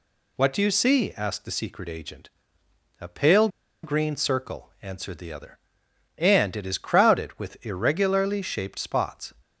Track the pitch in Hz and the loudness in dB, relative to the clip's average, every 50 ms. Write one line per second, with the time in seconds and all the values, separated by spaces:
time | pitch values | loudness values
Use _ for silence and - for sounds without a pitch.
0 | _ _ _ _ _ _ _ - 135 135 - - 202 208 202 - - 254 277 269 | _ _ _ _ _ _ _ 2 2 2 4 2 2 2 2 2 2 4 4 4
1 | 196 92 - - 104 101 - - _ 107 - - 120 92 - - 90 85 82 82 | 2 -2 -4 -4 -4 -4 -4 -6 _ -8 -6 -6 -6 -6 -6 -8 -8 -6 -6 -8
2 | 78 - 76 69 - - _ _ _ _ _ _ _ _ _ _ _ _ _ _ | -8 -12 -14 -16 -20 -20 _ _ _ _ _ _ _ _ _ _ _ _ _ _
3 | - 87 _ - - 151 180 208 220 214 - _ _ _ _ _ - - 147 156 | -14 -14 _ 2 4 6 6 6 4 2 -2 _ _ _ _ _ -6 -2 -2 0
4 | 156 151 151 - - - 135 - - - 87 65 - _ _ _ - 98 95 92 | 0 -2 -2 -4 0 0 0 0 0 -6 -10 -10 -10 _ _ _ -10 -10 -8 -8
5 | - - 90 76 87 85 78 71 73 - - _ _ _ _ _ _ _ _ _ | -8 -8 -8 -8 -8 -10 -10 -10 -12 -14 -20 _ _ _ _ _ _ _ _ _
6 | _ _ _ - 160 190 208 165 110 98 85 107 92 92 92 - - - - 185 | _ _ _ 0 2 4 4 4 2 0 -2 -6 -4 -4 -6 -6 -4 2 4 6
7 | 214 233 196 95 80 - - - 104 92 - - - 113 98 92 104 131 156 175 | 6 6 4 2 0 -8 -8 -8 -8 -8 -8 -12 -8 -8 -4 0 0 0 2 2
8 | 202 190 190 190 196 202 202 202 185 - - - 95 - - - - - - 127 | 0 0 0 0 0 -2 -4 -4 -6 -6 -4 -4 -6 -6 -6 -10 -8 -2 -2 -2
9 | 101 - - - - - - - _ _ _ _ | -2 -2 -6 -14 -18 -18 -18 -20 _ _ _ _